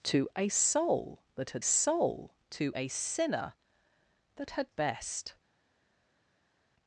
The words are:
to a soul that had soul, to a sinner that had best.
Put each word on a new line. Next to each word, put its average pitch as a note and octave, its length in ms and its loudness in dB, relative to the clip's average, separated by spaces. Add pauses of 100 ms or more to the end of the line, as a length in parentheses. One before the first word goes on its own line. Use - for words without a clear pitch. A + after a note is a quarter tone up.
to C#3 240 4 (100)
a G3 120 0
soul - 720 2 (140)
that C3+ 160 -6
had - 140 -6
soul, - 720 2 (180)
to C#3+ 260 -2
a C3 120 -2
sinner G3 680 -2 (840)
that C#4+ 160 -8
had C#4 200 -4
best. - 680 -4 (1500)